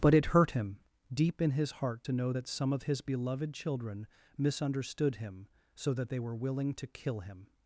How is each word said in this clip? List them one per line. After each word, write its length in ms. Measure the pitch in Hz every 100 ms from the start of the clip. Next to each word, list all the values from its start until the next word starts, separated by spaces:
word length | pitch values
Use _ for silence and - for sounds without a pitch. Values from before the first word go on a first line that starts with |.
But 120 | 151
it 120 | 151 -
hurt 240 | 170 165
him 280 | 123 104 101 _ _ _
deep 280 | 123 165 -
in 100 | 160
his 200 | 135 147
heart 320 | - 131 117
to 100 | -
know 200 | 127 127
that 160 | 127 123
some 260 | - 135
of 100 | 139
his 180 | - 139
beloved 520 | - 131 123 131 156
children 520 | 147 165 131 117 101 107 _ _ -
misunderstood 800 | 143 - 143 135 127 - 147 107
him 320 | 110 92 98 _ _
so 180 | - 147
that 140 | 127 120
they 100 | 127
were 160 | 117
willing 400 | 113 131 131 139
to 120 | 139 135
kill 340 | - 143 110
him! 260 | 95 92 101 _